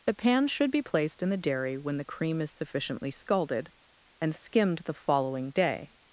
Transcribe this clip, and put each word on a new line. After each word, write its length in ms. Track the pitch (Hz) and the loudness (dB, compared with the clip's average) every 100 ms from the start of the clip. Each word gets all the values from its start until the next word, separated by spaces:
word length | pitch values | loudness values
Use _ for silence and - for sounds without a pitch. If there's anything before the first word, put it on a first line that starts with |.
The 80 | - | -2
pan 340 | 208 233 254 277 | 2 4 4 2
should 240 | - 285 | 2 2
be 100 | 294 | 2
placed 420 | - 165 151 - | 2 2 0 0
in 80 | 185 | -2
the 80 | 196 | 0
dairy 400 | 151 131 131 135 | 0 0 -2 -4
when 200 | 143 143 | -2 -4
the 80 | |
cream 360 | 147 - 160 160 | -4 -4 -2 0
is 100 | 151 | -4
sufficiently 600 | - 147 - - 135 139 | -6 -4 -4 -4 -6 -6
scalded, 600 | - - 196 156 120 156 _ _ _ _ _ | -8 0 0 2 -4 -4 _ _ _ _ _
and 140 | 160 | -4
skimmed 440 | 151 - 226 196 165 | -4 0 2 2 0
the 140 | - | -4
following 580 | 156 - 139 135 135 131 | -6 0 2 2 -2 -2
day. 400 | 185 170 117 147 _ _ | 0 0 0 -10 _ _